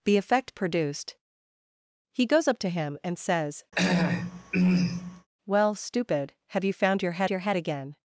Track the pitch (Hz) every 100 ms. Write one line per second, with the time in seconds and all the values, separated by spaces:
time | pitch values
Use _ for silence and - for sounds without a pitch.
0 | - 202 - 247 - - 185 170 147 147
1 | - - _ _ _ _ _ _ _ _
2 | _ - 247 302 311 233 185 175 147 143
3 | 180 175 - 170 147 - _ - 180 180
4 | 175 123 - - - 185 180 180 - -
5 | - - _ _ - 202 214 208 - 240
6 | 240 147 139 _ _ 196 196 185 190 196
7 | 180 175 190 190 190 190 165 143 135 147
8 | _